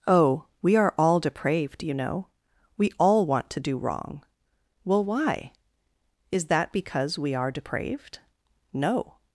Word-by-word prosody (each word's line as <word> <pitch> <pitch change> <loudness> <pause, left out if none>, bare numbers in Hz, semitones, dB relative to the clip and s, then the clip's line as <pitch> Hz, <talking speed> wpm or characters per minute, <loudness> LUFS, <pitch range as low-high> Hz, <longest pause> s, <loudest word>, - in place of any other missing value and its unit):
Oh, 160 -6 +5 0.2
we 185 +5 +5
are 210 -3 +5
all 165 +2 +5
depraved, 150 0 -2
you 150 -3 -3
know; 155 +8 -4 0.5
we 205 -1 +2
all 200 +4 +6
want 135 -5 -1
to 150 - -5
do 135 -1 -3
wrong. - - -6 0.6
Well, 200 +2 +3
why? 225 +10 -2 0.8
Is 185 -4 -1
that 165 +1 +1
because 150 -6 -2
we 145 -3 -2
are 130 0 -1
depraved? 245 - -7 0.5
No. - - -1
165 Hz, 140 wpm, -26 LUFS, 140-190 Hz, 0.8 s, all